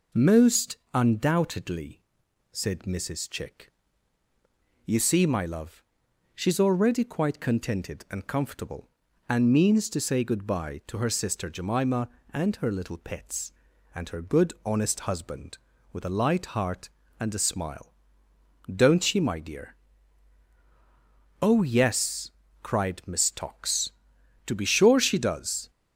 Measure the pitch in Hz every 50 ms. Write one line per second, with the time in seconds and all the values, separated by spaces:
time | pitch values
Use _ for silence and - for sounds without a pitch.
0 | _ _ _ 113 127 170 214 233 247 240 240 - - - - _ _ _ - 127
1 | 120 120 113 110 - 147 160 175 165 - - - - - 90 85 76 - - _
2 | _ _ _ _ _ _ _ _ _ _ _ - - 104 95 85 - 95 90 85
3 | - - 85 - - - - - - - _ _ - _ _ _ _ _ _ _
4 | _ _ _ _ _ _ _ _ _ _ _ _ _ _ _ _ _ - 110 113
5 | - - - 175 185 160 127 104 90 85 82 80 78 82 - - _ _ _ _
6 | _ _ _ _ _ _ _ - - 185 175 - 196 196 190 180 208 240 247 247
7 | 233 - - - 156 147 - - - 135 117 117 - - 110 95 90 - - -
8 | - _ - 98 - - - 139 143 - - - - - 76 - - _ _ _
9 | _ _ _ _ _ - 123 120 120 120 127 147 175 202 214 220 208 - - 151
10 | - - 139 127 120 - 120 101 101 107 101 87 80 76 71 - _ - - 104
11 | 120 117 - - - 92 - - - 80 - - 87 98 113 127 135 131 127 123
12 | 120 - _ _ _ - - 139 170 208 202 - - 117 101 95 90 - 85 -
13 | _ - - 85 - _ - - - - _ _ _ _ _ _ _ _ - 87
14 | 87 - - 85 82 90 143 160 180 170 - _ _ 107 107 107 107 - - -
15 | - - 95 87 82 - 73 69 71 78 - - _ _ _ _ _ _ - 90
16 | - 90 92 101 117 139 175 180 - - - 113 98 90 90 - - - _ _
17 | _ _ _ _ 117 110 101 104 - - - 95 85 76 69 - - _ _ _
18 | _ _ _ _ _ _ _ _ _ _ _ _ - - 95 92 123 139 165 180
19 | - - - 202 165 117 85 80 80 85 73 69 - - - _ _ _ _ _
20 | _ _ _ _ _ _ _ _ _ _ _ _ _ _ _ _ _ _ _ _
21 | _ _ _ _ _ _ _ _ 175 208 233 226 190 135 113 117 127 120 - -
22 | - - - - - - _ _ _ _ _ _ - - - 104 98 95 90 -
23 | - - 85 - - - _ - - - - _ - - - - - - _ _
24 | _ _ _ _ _ _ _ _ _ - 120 98 104 - - - 190 226 262 269
25 | - - - 165 120 101 82 67 - - - - - - _ _ _ _ _